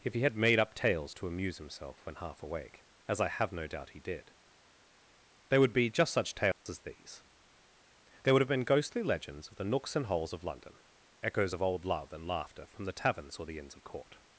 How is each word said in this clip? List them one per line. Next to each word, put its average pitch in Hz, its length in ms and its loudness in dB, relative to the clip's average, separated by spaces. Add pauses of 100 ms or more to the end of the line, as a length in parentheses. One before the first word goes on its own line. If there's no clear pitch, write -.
If 117 140 -4
he 117 60 2
had 127 140 2
made 110 220 6
up 110 160 4
tales 82 420 0
to - 120 -6
amuse 90 320 -2
himself 71 460 -12
when 78 100 -10
half 80 260 -10
awake 76 420 -8 (240)
(as 104 140 0
I 95 60 2
have - 240 -2
no 82 160 -4
doubt 73 240 -8
he - 80 -16
did) 85 320 -8 (1200)
they 135 100 8
would 131 140 6
be 120 160 4
just 135 240 2
such - 200 0
tales - 360 0
as 87 100 -10
these. - 440 -16 (1000)
There 135 100 6
would 135 80 8
have 127 80 2
been 131 140 2
ghostly 147 400 2
legends 78 440 -2
of - 100 -20
the 98 60 -6
nooks 110 320 -2
and 143 120 0
holes 82 260 0
of 82 100 -10
London, 76 320 -8 (460)
echoes 104 320 0
of 90 100 -4
old 90 220 0
love 85 300 -2
and 80 120 -10
laughter 78 400 -6
from 98 200 -10
the 92 80 -6
taverns 85 420 -4
or 82 100 -8
the 78 120 -10
Inns 71 180 -14
of - 80 -20
Court. - 360 -14 (180)